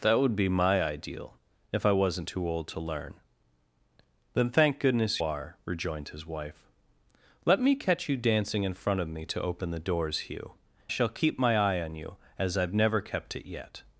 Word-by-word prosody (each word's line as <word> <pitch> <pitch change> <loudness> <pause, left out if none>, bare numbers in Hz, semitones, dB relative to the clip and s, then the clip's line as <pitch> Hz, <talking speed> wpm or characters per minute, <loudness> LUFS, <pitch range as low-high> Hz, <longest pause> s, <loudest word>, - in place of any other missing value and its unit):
"That 110 +1 +5
would 130 -4 +3
be 100 -2 +2
my 95 +1 +4
ideal 75 -3 -5 0.3
if - - -1
I 105 - +7
wasn't 95 -3 +1
too 90 -2 -3
old 85 -1 -3
to - - -6
learn!" 80 -3 -6 1.2
"Then 120 0 +2
thank 145 +1 +5
goodness 115 -8 +2
are," 75 0 -4
rejoined 80 -4 -5
his 75 +1 -11
wife. 75 -2 -9 0.8
"Let 185 +6 +6
me 275 +2 +5
catch 180 - 0
you 140 - +2
dancing 110 -3 +1
in 95 -2 -2
front 100 0 -1
of 85 - -3
me 80 0 -8
to - - -3
open 90 0 -3
the 85 - -4
doors, 80 -2 -1
Hugh, - - -10 0.3
shall 120 -2 +1
keep 155 +8 0
my 120 -3 +4
eye 100 -4 +3
on 80 -1 -6
you 80 0 -11 0.2
as 95 0 0
I've 90 -1 0
never 110 0 +3
kept - - -6
it - - -8
yet!" - - -11
95 Hz, 195 wpm, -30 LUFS, 80-115 Hz, 1.2 s, I